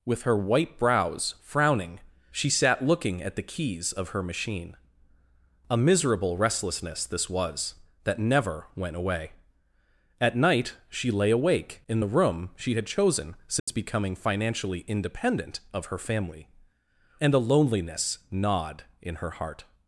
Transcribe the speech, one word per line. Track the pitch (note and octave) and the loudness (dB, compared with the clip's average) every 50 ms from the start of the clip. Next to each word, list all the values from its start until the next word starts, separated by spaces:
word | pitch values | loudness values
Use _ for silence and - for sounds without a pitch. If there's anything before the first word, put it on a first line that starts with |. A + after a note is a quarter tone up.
| _ | _
With | A#2+ A#2+ - - | -2 -2 0 2
her | B2 A2+ | 2 2
white | G2+ G2 G2 A2+ D3 E3+ - - - | 2 2 2 2 2 2 0 -2 0
brows | A#2+ A#2+ B2 A2 F2+ E2+ D#2 - - - - - | 2 4 4 4 2 0 -2 -4 -6 -6 -6 -10
frowning, | - - - C#3+ D3 D3+ C#3+ G#2+ F2 E2+ F2 - - - - _ _ _ | -18 -4 0 2 4 4 4 2 0 -4 -10 -16 -18 -20 -20 _ _ _
she | - - - C#3+ | -6 -2 0 0
sat | - - C#3+ C3 B2 - C3 | 2 4 4 4 4 2 4
looking | C#3 E3+ E3 - G#2+ F2+ F2 | 2 2 2 2 -4 -4 -2
at | D#2 G2 - | -6 -6 -6
the | - G2 | -6 -8
keys | - - - D#3+ B2 F#2 E2 E2+ - - | -6 -6 -4 -2 -2 -4 -4 -6 -6 -4
of | G2 F#2 - | -4 -6 -4
her | - G2+ F#2 | -4 -4 -4
machine. | F2+ F2 - - A#2 G#2+ F2 E2+ E2 - - _ _ _ _ - _ _ _ _ _ _ _ _ _ _ _ _ - | -4 -6 -6 -4 -4 -6 -6 -8 -12 -16 -20 _ _ _ _ -20 _ _ _ _ _ _ _ _ _ _ _ _ 0
A | B2+ | 2
miserable | A#2 B2 D#3+ F#3+ F3 - C3 A2 F#2 G2 F2+ F2 | 4 6 6 6 6 4 2 2 2 2 0 2
restlessness, | F2 G#2+ A2+ - - - F2+ E2 - - E2 D2+ - - | 2 2 2 2 0 -4 -4 -4 -4 -8 -8 -6 -8 -6
this | - F2+ F2 - - | -4 -4 -4 -4 -2
was, | F2+ F#2 F2+ E2 D2 - - - - - - _ _ _ _ | 0 -2 -2 -2 -2 -6 -8 -8 -8 -14 -20 _ _ _ _
that | G#2+ F#2+ - | -2 -2 0
never | G#2+ A2+ C3 C#3+ - G2 D#2 D#2 - - _ | 2 2 4 2 2 0 -6 -8 -12 -14 _
went | - F#2 F2 D#2 | -6 -6 -6 -4
away. | F2 F2+ F#2+ F2+ E2 D#2 - - - _ _ _ _ _ _ _ _ _ _ _ _ _ _ _ _ | -2 -2 -2 -2 -2 -4 -10 -16 -20 _ _ _ _ _ _ _ _ _ _ _ _ _ _ _ _
At | B2 A#2+ - | 0 2 2
night | A#2+ C#3+ F3+ E3 A#2+ - - - - _ _ | 4 4 4 4 2 0 -4 -10 -16 _ _
she | - - - B2 | -8 -4 -2 0
lay | G#2 G2+ G2+ G#2+ | 2 2 4 4
awake | A2+ A#2+ C#3 F3+ E3 G2 - - - - - | 4 4 4 2 2 2 -2 -8 -16 -18 -6
in | - A2+ A2+ | -2 0 0
the | G#2+ | 0
room | G2+ A2 E3 F#3+ B2 E2+ E2 F2 F#2 - | 2 2 4 4 2 0 -2 -8 -10 -12
she | - - C3 A2+ | -6 -4 -2 -2
had | A2+ G#2 | -2 -2
chosen | - - - G3+ F#3+ D#3+ - D2+ D#2+ - - - - | -2 0 2 2 2 2 0 -6 -8 -14 -16 -10 -6
since | - - _ - - | -6 -4 _ -4 -6
becoming | A#2 G2+ - - G#2+ G2+ F#2+ F#2 | -6 -6 -2 -2 -2 0 -2 -4
financially | - - A2+ G2 G2+ A2 A2+ A2+ - - F#2+ F#2 E2+ - | -2 -2 -2 0 0 0 -2 -2 -2 -4 -4 -4 -6 -4
independent | - G#2 G#2 F2+ F2 - - - B3 A#3+ A#2+ E2 - - - _ - - | -2 -2 -2 -2 -4 -6 -2 -2 0 0 0 -4 -8 -12 -16 _ -8 -8
of | F#2+ E2+ | -8 -6
her | - F#2+ F2+ | -6 -8 -8
family. | - - A2+ A2 G2 E2+ D#2 D#2 D#2 _ _ - - _ _ _ _ _ _ _ _ _ _ _ | -4 -2 -2 -2 -2 -6 -8 -14 -18 _ _ -20 -20 _ _ _ _ _ _ _ _ _ _ _
And | D3+ C#3+ C#3 | 2 4 4
a | C3 | 4
loneliness | A#2 A2+ C3+ D3+ D#3 C3 A2+ G2 E2+ E2 D#2 D#2+ - - - - _ _ | 4 6 6 6 6 6 4 0 0 -2 -6 -6 -4 -4 -6 -8 _ _
gnawed | F#2+ F#2+ G2+ G#2 G2+ F2 D#2+ D#2 D2 - - - _ _ | -2 0 2 2 2 0 -2 -4 -10 -14 -18 -20 _ _
in | - F2 E2 | -10 -10 -8
her | - F#2 E2 | -6 -8 -8
heart. | - - E2 D#2+ D2 - - _ _ _ _ | -6 -6 -8 -8 -8 -12 -20 _ _ _ _